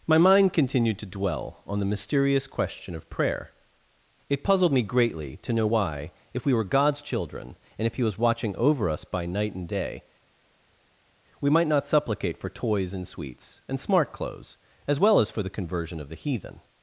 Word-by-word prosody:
My 160 0 +6
mind 190 +3 +7
continued 125 - +2
to - - -8
dwell 95 -7 -4
on 100 - -3
the 100 - 0
mysterious 135 +7 +1
question 90 - -4
of 80 -1 -11
prayer. - - -2 0.8
It 140 0 0
puzzled 185 -5 +4
me 130 -2 +4
greatly 105 - 0
to - - -7
know 115 -2 +2
why, 90 -10 0 0.2
if 125 - -4
we 140 - +4
were 115 -2 +3
God's 140 +8 +2
children, 80 - -6 0.2
and 115 - +1
if 115 - -4
he 125 - 0
was 110 -4 -1
watching 115 -3 +1
over 125 - +3
us 75 - -5
by 90 -2 -4
night 100 +3 -2
and 90 -2 -7
day, - - -4 1.4
we 140 - +3
might 165 +2 +5
not 145 -2 +2
supplicate 145 -9 0
for - - -6
toys 100 -5 -2
and 90 -1 -5
sweets 70 -8 -10
and - - -3
smart - - +2
clothes - - -8 0.3
as 145 -1 +2
well 210 +1 +7
as 110 - +3
for 105 - -3
the 95 - -5
conversion 85 -4 -5
of 75 - -9
the 80 - -10
heathen. 130 - -5
110 Hz, 195 wpm, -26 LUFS, 95-140 Hz, 1.4 s, mind